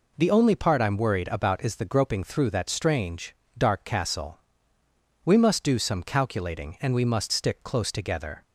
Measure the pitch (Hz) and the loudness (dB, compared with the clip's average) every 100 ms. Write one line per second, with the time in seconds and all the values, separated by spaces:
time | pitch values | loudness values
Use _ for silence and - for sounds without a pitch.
0 | _ - 170 208 233 190 175 143 107 101 | _ 0 4 6 6 4 2 2 2 2
1 | 113 98 87 101 104 95 120 - 104 135 | 0 0 -2 0 0 0 -4 -4 0 2
2 | 135 101 90 - 127 92 - - 160 147 | 2 -2 -4 -2 0 0 -4 -2 0 0
3 | 90 85 - _ _ - 123 98 - 101 | -2 -8 -12 _ _ -2 0 0 -2 -4
4 | 85 - 73 - _ _ _ _ _ _ | -2 -6 -8 -14 _ _ _ _ _ _
5 | _ _ - 220 226 - - 123 - 92 | _ _ 4 4 6 2 0 0 -2 -4
6 | - 139 135 107 87 80 73 - 139 123 | -2 -2 -2 -4 -6 -8 -10 -6 -2 0
7 | 120 113 - - 127 - - 123 101 - | 2 0 -2 -2 -2 -4 -4 -4 -2 -6
8 | 95 85 78 73 _ | -6 -6 -6 -12 _